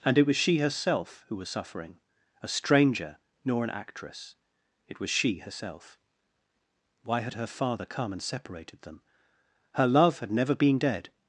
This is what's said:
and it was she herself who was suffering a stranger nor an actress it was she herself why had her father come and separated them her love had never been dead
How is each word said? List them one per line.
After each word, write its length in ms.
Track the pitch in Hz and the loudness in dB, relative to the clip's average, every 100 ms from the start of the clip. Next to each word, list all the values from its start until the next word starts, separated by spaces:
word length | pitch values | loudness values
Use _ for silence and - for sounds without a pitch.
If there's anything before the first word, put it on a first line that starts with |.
and 140 | 139 143 | 6 6
it 80 | |
was 100 | 143 | 6
she 220 | 139 - 165 | 4 2 2
herself 680 | 147 - - 131 85 - _ | 2 -2 -2 -2 -4 -16 _
who 60 | |
was 140 | 104 92 | -10 -6
suffering 480 | 110 - 95 82 87 _ _ _ _ | -8 -8 -12 -12 -16 _ _ _ _
a 60 | - | -8
stranger 680 | - - 143 143 113 78 76 _ _ | -8 4 4 6 2 -6 -12 _ _
nor 200 | 131 120 | -2 -2
an 60 | 117 | -2
actress 680 | 104 - - 73 - - - _ _ _ _ _ | -6 -10 -14 -14 -14 -18 -20 _ _ _ _ _
it 120 | - | -8
was 100 | 95 | -4
she 300 | - 135 87 | 0 0 -2
herself 580 | - - 104 78 - - _ _ _ _ _ _ _ _ _ _ | -10 -12 -12 -12 -20 -20 _ _ _ _ _ _ _ _ _ _
why 180 | 113 117 | -2 -2
had 120 | 117 | -2
her 140 | 110 113 | -6 -8
father 380 | - 131 117 - | -2 -2 -2 -6
come 260 | - 113 | -6 -6
and 100 | 92 | -6
separated 600 | - 127 - 87 80 - | -8 -8 -10 -14 -14 -18
them 200 | 82 80 _ _ _ _ _ _ _ | -18 -18 _ _ _ _ _ _ _
her 140 | - 127 | 2 4
love 320 | 139 170 - | 6 6 4
had 120 | 104 | -2
never 240 | 107 131 139 | 0 0 2
been 220 | 143 135 | 4 4
dead 320 | 143 95 - _ | 2 -2 -8 _